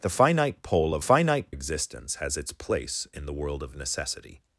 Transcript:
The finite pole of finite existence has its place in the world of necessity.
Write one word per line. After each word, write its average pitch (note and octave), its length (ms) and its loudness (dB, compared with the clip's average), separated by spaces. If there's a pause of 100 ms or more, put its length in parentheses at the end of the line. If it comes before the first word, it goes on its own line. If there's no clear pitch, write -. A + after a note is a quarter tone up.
The G2+ 80 0
finite D3 540 4
pole D#2+ 320 4
of D2+ 100 -2
finite D3 540 4
existence C2+ 640 -6
has C#2+ 200 -4
its C#2+ 160 -6
place - 600 -4
in C#2+ 140 -10
the D2 80 -6
world C#2+ 300 -4
of C#2+ 100 -12
necessity. - 680 -8 (160)